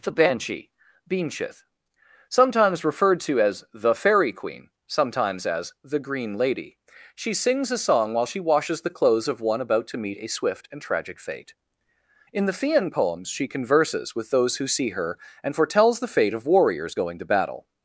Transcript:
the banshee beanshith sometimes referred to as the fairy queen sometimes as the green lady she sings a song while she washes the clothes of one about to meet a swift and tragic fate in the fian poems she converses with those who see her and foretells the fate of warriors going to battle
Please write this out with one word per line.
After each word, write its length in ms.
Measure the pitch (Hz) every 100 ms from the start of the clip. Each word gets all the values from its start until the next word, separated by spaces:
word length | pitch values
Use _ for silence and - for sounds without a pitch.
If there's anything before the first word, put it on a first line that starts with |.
the 100 | -
banshee 600 | - 185 113 - 87 - _ _ _ _
beanshith 540 | 185 156 - - - _ _ _ _ _ _ _
sometimes 560 | - 262 226 208 165
referred 360 | 156 143 196 180
to 180 | - 127
as 260 | 104 98 _
the 220 | 113 117
fairy 400 | 113 202 208 139
queen 360 | 92 92 64 64 _ _
sometimes 580 | - 131 127 107 95
as 280 | 90 82 87 _
the 160 | 135 147
green 400 | 135 135 113 101
lady 400 | 131 113 76 _ _ - -
she 220 | - 233
sings 340 | 196 - 262 262
a 80 | 240
song 380 | - 135 107
while 100 | 117
she 140 | 120 196
washes 420 | 165 147 147 156
the 140 | 170
clothes 320 | - 135 113 113
of 140 | 113
one 200 | 110 113
about 240 | 120 113 120
to 100 | 131
meet 180 | 104 101
a 100 | 110
swift 400 | - 113 95 -
and 100 | 143
tragic 380 | - 85 80 -
fate 340 | - 69 - _ _ _ _ _ _ _ _
in 140 | 208
the 80 | 196
fian 380 | 185 277 311 180
poems 360 | 147 95 85 92
she 220 | - 139
converses 680 | 139 117 147 156 82 62
with 160 | 117 113
those 260 | 131 123 -
who 120 | 135
see 220 | - 123
her 280 | 92 85 - - -
and 100 | -
foretells 460 | 147 156 208 226 233
the 140 | 240
fate 220 | - 104
of 120 | 113 123
warriors 480 | 190 135 78 82
going 260 | - 87 87
to 80 | 87
battle 400 | 101 90 62 _ _